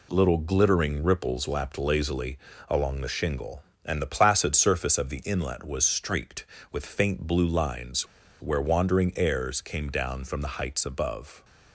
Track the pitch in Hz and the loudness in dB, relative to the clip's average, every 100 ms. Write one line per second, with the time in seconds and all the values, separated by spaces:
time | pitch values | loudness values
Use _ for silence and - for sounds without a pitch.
0 | _ 90 92 85 80 95 98 90 76 73 | _ 4 6 4 2 4 6 6 2 0
1 | 80 92 64 62 71 71 69 - 71 76 | 2 2 0 -4 -2 -4 -4 -4 0 0
2 | 71 65 64 65 - - - 73 71 67 | 0 -4 -6 -10 -16 -20 -2 0 0 -4
3 | 62 - 85 65 53 67 _ _ - 76 | -6 -4 -2 -4 -8 -12 _ _ -6 -4
4 | 71 - 104 101 76 - 104 87 76 - | -4 4 4 4 2 2 2 2 0 -2
5 | 67 - 98 98 73 62 76 67 - - | -2 -6 -4 -2 -2 -6 -8 -2 0 0
6 | - 90 - - - - - - - - | -2 -4 -4 -16 -16 -20 -8 -8 -6 0
7 | 101 92 82 87 87 82 73 60 62 64 | 0 0 0 4 4 2 0 -4 -6 -6
8 | - _ - - 76 71 73 82 92 92 | -8 _ -20 -12 -2 0 2 2 4 4
9 | 90 - 87 67 64 65 - 80 71 67 | 2 2 0 0 -4 -6 -6 -6 -4 -2
10 | 64 65 65 71 71 - 65 - 67 67 | -2 -6 -6 -6 -4 -6 -6 -4 -6 -4
11 | 67 53 - - _ _ _ | -4 -4 -12 -20 _ _ _